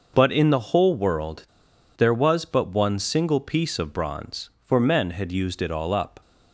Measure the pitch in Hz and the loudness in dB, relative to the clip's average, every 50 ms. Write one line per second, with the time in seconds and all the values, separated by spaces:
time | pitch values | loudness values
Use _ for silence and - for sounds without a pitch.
0 | _ _ - 135 131 135 90 147 151 156 147 127 107 - - 170 185 190 170 107 | _ _ 4 4 4 4 4 2 4 4 2 0 0 0 2 2 4 2 2 0
1 | 98 95 85 78 78 80 80 - - _ _ _ _ _ _ _ _ _ _ - | 0 0 0 0 -4 -6 -10 -12 -16 _ _ _ _ _ _ _ _ _ _ 0
2 | 117 117 120 117 139 156 165 165 165 _ - 131 - 87 92 104 104 104 101 98 | 2 2 2 2 2 2 2 0 -2 _ -2 -2 -2 0 0 0 0 0 0 -4
3 | - - - 156 170 165 151 135 - - - 160 165 156 - - 82 76 71 90 | -4 -2 -2 -2 0 0 0 -2 -2 -2 -4 -2 -2 -2 -4 -6 -6 -6 -4 -6
4 | 82 76 71 73 - - - - - - _ _ _ _ 131 123 120 143 165 160 | -6 -4 -6 -10 -10 -12 -14 -14 -14 -16 _ _ _ _ 2 2 4 4 2 2
5 | 101 90 82 92 98 85 90 95 92 92 90 - 90 80 82 78 78 85 98 101 | 0 -2 -4 -6 -6 -4 -2 -2 -2 -2 -2 -4 -4 -4 -4 -4 -2 -2 -2 -2
6 | 85 - _ - _ _ _ _ _ _ | -2 -6 _ -20 _ _ _ _ _ _